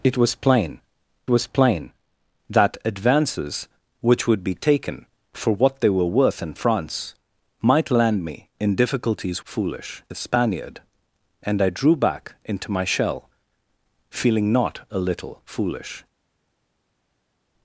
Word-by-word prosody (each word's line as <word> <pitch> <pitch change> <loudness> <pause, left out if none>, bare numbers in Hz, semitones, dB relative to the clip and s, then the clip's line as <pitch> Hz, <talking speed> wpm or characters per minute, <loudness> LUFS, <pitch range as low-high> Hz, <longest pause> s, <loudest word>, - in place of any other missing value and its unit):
It 130 -1 +3
was 120 -1 +3
plain 125 - +2 0.5
was 120 -1 +3
plain 125 - +2 0.5
that - - +3
advances, 115 - 0 0.3
which 120 +1 +3
would 110 -5 +2
be 95 +1 -2
taken 145 +5 0 0.3
for 110 - 0
what 135 +5 +2
they - - +4
were 95 -2 +2
worth 85 - +2
in - - -6
France, - - -2 0.4
might 140 +7 +3
land 115 -6 +3
me 75 -3 -10
in 105 -2 +1
difficulties 115 -8 -1
foolish - - -6
a - - -11
Spaniard, 120 -7 -1 0.6
and 105 -1 0
I 95 - +4
drew 150 - +3
back - - -2
into 100 -1 -6
my 95 -2 -1
shell, 90 - -1 0.8
feeling 110 -3 +1
not 125 0 +1
a 100 - -5
little 90 -1 -4
foolish. - - -6
115 Hz, 130 wpm, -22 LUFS, 95-125 Hz, 0.8 s, they